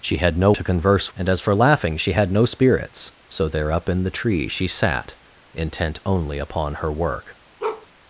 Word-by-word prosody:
She -, -, -1 dB
had 85 Hz, -2 st, +2 dB
no 95 Hz, +4 st, +5 dB
to -, -, -2 dB
converse 95 Hz, +1 st, +2 dB
and 95 Hz, -2 st, -4 dB
as 95 Hz, -1 st, +2 dB
for 105 Hz, -, +1 dB
laughing 100 Hz, -, +4 dB
she -, -, +1 dB
had 105 Hz, -3 st, +2 dB
no 105 Hz, +5 st, +4 dB
spirits, 130 Hz, +1 st, +2 dB, 0.2 s
so 80 Hz, -, -1 dB
there 75 Hz, 0 st, -2 dB
up 85 Hz, +3 st, -3 dB
in 90 Hz, 0 st, 0 dB
the 95 Hz, -, -2 dB
tree 95 Hz, -7 st, -1 dB
she -, -, -2 dB
sat, -, -, +1 dB, 0.4 s
intent 80 Hz, 0 st, -4 dB
only 80 Hz, -7 st, -2 dB
upon 75 Hz, +1 st, -5 dB
her 80 Hz, -1 st, -4 dB
work. 85 Hz, +2 st, -5 dB
90 Hz, 195 wpm, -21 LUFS, 80-100 Hz, 0.4 s, no